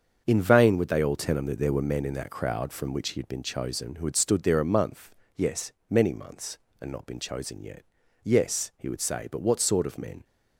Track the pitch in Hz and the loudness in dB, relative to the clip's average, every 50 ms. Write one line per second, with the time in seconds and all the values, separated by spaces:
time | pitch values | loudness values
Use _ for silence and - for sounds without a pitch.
0 | _ _ _ _ _ - 117 107 90 92 120 120 120 110 98 87 87 - 80 78 | _ _ _ _ _ 2 2 4 6 8 8 8 8 6 6 2 0 0 2 2
1 | 78 71 71 - - - 80 71 69 69 69 55 71 73 69 69 71 73 71 71 | 2 2 0 -2 0 -2 0 0 0 -4 -2 0 0 0 2 0 0 0 -2 -2
2 | 69 69 67 69 60 - - - - 64 57 55 64 - - - 71 67 67 71 | -2 -4 -4 -6 -8 -10 -8 -4 -4 -2 -2 -2 -6 -6 -6 -8 -6 -4 -4 -4
3 | - - - 71 64 _ 67 65 65 - - 65 62 64 64 - 58 60 - - | -6 -6 -6 -8 -8 _ -8 -8 -8 -6 -6 -4 -6 -4 -6 -8 -8 -10 -8 -6
4 | 85 76 - - - - 107 90 - 92 80 78 76 82 104 110 85 - - - | -6 -2 0 0 2 2 2 2 4 4 4 4 4 4 2 2 2 0 -4 -14
5 | - - - _ _ _ _ - 92 80 - - - - _ _ _ _ 101 113 | -20 -20 -20 _ _ _ _ -2 -2 -2 -2 -4 -10 -10 _ _ _ _ 4 4
6 | 110 87 65 53 50 50 50 - - - - _ _ _ _ _ - 67 67 58 | 4 4 2 -4 -12 -16 -16 -14 -14 -14 -14 _ _ _ _ _ -10 -8 -8 -10
7 | - - 62 62 - - 64 65 67 - - 50 52 52 - - _ _ _ _ | -10 -10 -10 -10 -8 -8 -8 -8 -8 -8 -12 -12 -14 -14 -16 -16 _ _ _ _
8 | _ _ _ _ _ 104 120 113 - - - - - - _ _ - 65 60 - | _ _ _ _ _ 4 4 4 4 2 -2 -6 -6 -8 _ _ -8 -8 -6 -4
9 | - - 71 60 57 58 - 64 85 113 117 - - - 104 90 80 71 - - | -4 -4 -4 -6 -6 -8 -8 -2 0 0 2 2 2 2 2 2 0 -2 -4 -8
10 | - - - - - _ _ _ _ _ _ | -10 -10 -12 -16 -18 _ _ _ _ _ _